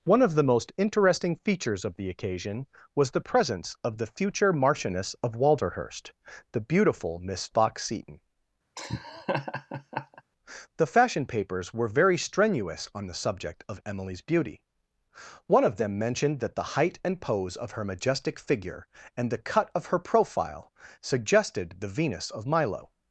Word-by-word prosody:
One 205 +9 +7
of 215 - +5
the 150 -3 +4
most 120 -2 +2
interesting 190 -4 +4
features 115 - 0
of 100 -6 -5
the 95 0 -6
occasion 95 +7 -6 0.3
was 140 -3 +3
the 175 - -3
presence 250 -4 +1
of 115 -2 -3
the 115 - -2
future 195 - +2
Marchioness 130 - +1
of 120 -1 -2
Walderhurst, 145 +5 +1 0.4
"the - - -1
beautiful 110 - +2
Miss 95 0 -5
Fox 110 0 +2
Seton." - - -7 2.6
The 160 - +4
fashion 180 - +4
papers 95 -5 -4
were 115 +1 0
very 180 - +5
strenuous 200 +3 0
on 100 -1 -8
the 85 - -7
subject - - -5
of - - -11
Emily's 95 -2 -8
beauty. 165 -1 -1 0.9
One - - +7
of - - +2
them 100 -1 -1
mentioned 125 +7 0
that - - -4
the - - -4
height 180 - +2
and 180 0 -2
pose 95 -2 -2
of 120 - -9
her 110 - -6
majestic 130 - -2
figure - - -3 0.3
and 120 0 -2
the 115 -1 -4
cut 215 -1 +2
of 175 -3 -2
her 180 - +1
profile 215 +5 0 0.3
suggested 130 - +1
the 105 - -6
Venus 145 +6 -2
of - - -10
Milo. - - 0
125 Hz, 155 wpm, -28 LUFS, -, 2.6 s, One